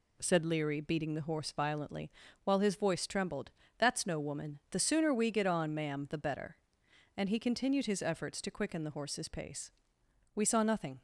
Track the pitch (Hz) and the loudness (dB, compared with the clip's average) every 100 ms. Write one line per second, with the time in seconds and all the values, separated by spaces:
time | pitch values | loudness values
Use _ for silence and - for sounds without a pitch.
0 | _ _ - 180 165 160 151 147 151 165 | _ _ 2 4 4 0 0 -2 0 0
1 | 156 156 151 156 - - 147 151 147 156 | 0 -2 -2 -4 -4 -2 0 0 -4 -8
2 | 151 - - - - 196 208 180 202 170 | -10 -14 -20 -6 2 4 4 4 2 2
3 | - 202 185 143 - _ - _ 240 - | 0 0 0 -4 -8 _ -20 _ 4 4
4 | 196 156 147 147 151 147 _ 185 - 311 | -2 -2 -2 -4 -6 -12 _ 0 2 4
5 | 311 233 226 208 190 170 156 151 151 143 | 4 4 2 2 2 2 0 -2 -2 -4
6 | 143 156 151 131 - - _ _ _ - | -4 -4 -4 -4 -8 -14 _ _ _ -20
7 | _ - 196 220 247 233 269 277 247 190 | _ -2 0 2 0 0 2 2 0 0
8 | - 160 143 - 196 - 208 170 151 151 | -2 -2 -6 -6 -8 -4 -4 -4 -6 -6
9 | 139 - 160 - - - - _ _ _ | -6 -6 -8 -8 -10 -12 -14 _ _ _
10 | _ _ _ - 214 226 214 214 147 131 | _ _ _ -2 2 4 4 0 -4 -10